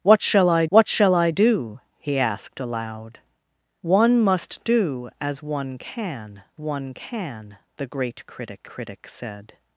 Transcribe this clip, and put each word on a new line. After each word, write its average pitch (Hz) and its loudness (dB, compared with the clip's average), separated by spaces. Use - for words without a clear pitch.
"What 208 8
shall 185 4
I 165 4
what 214 8
shall 190 4
I 170 4
do?" 165 2
he 139 -2
asked 113 -2
aloud. 113 -6
"One 220 4
must 190 0
do 151 0
as 143 -4
one 139 -6
can 117 -10
one 139 -6
can," 117 -10
the 139 -6
great 127 -6
critic - -14
critic - -12
said. 104 -12